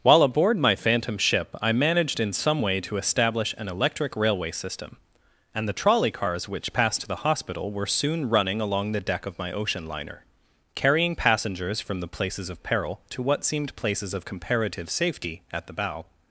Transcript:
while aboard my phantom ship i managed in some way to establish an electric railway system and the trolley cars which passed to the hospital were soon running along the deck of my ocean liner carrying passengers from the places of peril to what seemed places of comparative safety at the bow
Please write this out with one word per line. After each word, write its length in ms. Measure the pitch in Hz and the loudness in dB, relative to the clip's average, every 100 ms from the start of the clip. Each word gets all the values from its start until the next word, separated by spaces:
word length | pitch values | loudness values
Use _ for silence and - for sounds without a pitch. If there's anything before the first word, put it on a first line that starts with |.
while 200 | 123 160 | 8 8
aboard 340 | 139 131 190 220 | 8 4 2 4
my 180 | 131 | 2
phantom 440 | 95 113 117 117 104 | 4 2 2 0 -2
ship 360 | - 98 85 - | 0 0 -2 -4
i 120 | 110 | 0
managed 460 | 113 151 175 156 - | 2 2 2 0 -2
in 140 | 107 | -2
some 300 | 98 156 156 | 0 0 0
way 180 | 104 95 | 0 -2
to 140 | - | -2
establish 580 | 101 - - 117 113 107 - | -4 -2 2 2 0 -4 -4
an 100 | 104 | -8
electric 480 | 90 143 - 143 | -2 -2 -2 -4
railway 380 | 110 107 98 82 | 2 2 2 -2
system 440 | - 95 - - - _ _ _ _ _ | -6 -8 -8 -12 -14 _ _ _ _ _
and 140 | 110 110 | -4 -2
the 60 | |
trolley 360 | 98 202 233 127 | 2 4 4 2
cars 360 | - 95 87 - | 0 -2 -2 -4
which 240 | 98 - | -6 -2
passed 300 | - 113 - | 0 0 0
to 60 | - | -6
the 100 | 90 | -2
hospital 540 | 151 151 - 82 101 | 0 0 -2 -6 -4
were 120 | 101 | -4
soon 440 | 101 - 147 165 131 | -2 0 0 -2 4
running 320 | 110 95 104 | 4 4 0
along 320 | 104 98 101 | 0 0 0
the 80 | 107 | -2
deck 240 | 95 - | -2 -2
of 120 | 98 87 | -4 -6
my 140 | 90 | -6
ocean 360 | 101 104 92 80 | -4 -4 -4 -6
liner 380 | 78 73 - _ _ _ _ _ | -8 -8 -14 _ _ _ _ _
carrying 420 | - 139 156 170 170 | 0 2 4 2 2
passengers 640 | 123 110 107 90 90 104 | 4 4 2 -2 -2 -4
from 180 | - 95 | -4 -4
the 80 | 87 | -4
places 420 | - 95 - 92 | -2 -4 -2 -8
of 140 | 87 | -8
peril 380 | - 113 80 98 _ | -2 0 0 -8 _
to 120 | - | -4
what 220 | 127 143 | 0 0
seemed 320 | - 151 147 | 0 -2 -4
places 380 | - 110 98 98 | -2 -2 -2 -4
of 120 | 92 | -6
comparative 680 | - 92 - 120 107 - 85 | -6 -10 -2 0 0 -4 -6
safety 500 | - 175 - 82 80 _ | -2 -2 -2 -8 -10 _
at 140 | 85 | -8
the 80 | - | -6
bow 320 | - 101 80 - _ _ | -6 -4 -6 -12 _ _